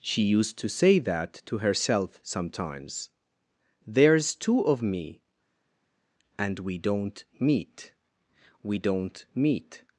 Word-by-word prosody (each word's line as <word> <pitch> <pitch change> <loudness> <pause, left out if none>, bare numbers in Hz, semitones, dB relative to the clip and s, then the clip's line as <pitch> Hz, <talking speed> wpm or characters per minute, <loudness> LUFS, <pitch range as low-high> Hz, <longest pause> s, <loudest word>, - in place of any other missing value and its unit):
She - - 0
used 105 +2 +2
to - - -4
say 180 - +6
that 85 - -4
to 115 - -5
herself 100 -2 +1
sometimes, 80 -6 -7 0.8
"There's 150 +7 +6
two 235 +3 +2
of 140 -5 +2
me, 95 -8 -5 1.2
and 100 -2 -3
we 95 -1 -6
don't 100 +2 -3
meet - - -1 0.7
we 105 0 -2
don't 95 -2 -3
meet." 145 +3 -1
100 Hz, 115 wpm, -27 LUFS, 95-120 Hz, 1.2 s, say